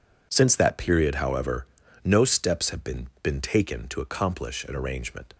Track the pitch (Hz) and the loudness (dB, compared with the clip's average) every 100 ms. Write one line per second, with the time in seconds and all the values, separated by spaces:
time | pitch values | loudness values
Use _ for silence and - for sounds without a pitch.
0 | _ _ _ - 131 - - - - 87 | _ _ _ 4 4 4 2 2 2 4
1 | 73 69 67 65 64 62 - _ _ - | 4 0 -2 -2 -2 -6 -8 _ _ -6
2 | 90 104 131 - 98 82 - 85 67 62 | 4 4 6 2 0 -2 -2 -6 -8 -8
3 | 62 _ 82 69 - 110 - 60 64 - | -10 _ -4 -4 2 2 2 -6 -8 -8
4 | 67 - 95 92 60 - - 67 64 64 | -8 -2 -2 -2 -8 -8 -8 -6 -4 -6
5 | 60 - - | -8 -12 -16